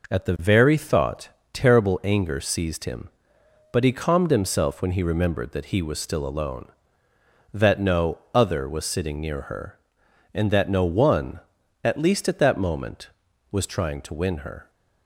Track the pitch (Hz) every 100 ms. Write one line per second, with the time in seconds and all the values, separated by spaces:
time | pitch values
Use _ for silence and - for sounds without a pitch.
0 | - 95 - 87 87 107 135 156 - 104
1 | 62 - - _ _ - 127 120 98 92
2 | 98 101 85 69 - - 82 78 - 60
3 | - _ _ _ _ _ _ 120 127 123
4 | - 175 175 123 95 - 73 - 92 92
5 | 85 82 87 76 60 76 - 101 80 73
6 | - 80 69 73 73 64 - _ _ _
7 | _ _ _ _ _ 101 104 95 98 87
8 | 82 - _ 123 104 78 67 78 - -
9 | 78 73 78 71 - 53 - _ _ _
10 | _ _ _ - 107 101 95 95 90 87
11 | 147 90 64 - _ _ _ _ 117 143
12 | 165 196 - 180 143 80 92 73 58 -
13 | - _ _ _ _ 101 - - 82 71
14 | - 76 92 80 71 - - _ _ _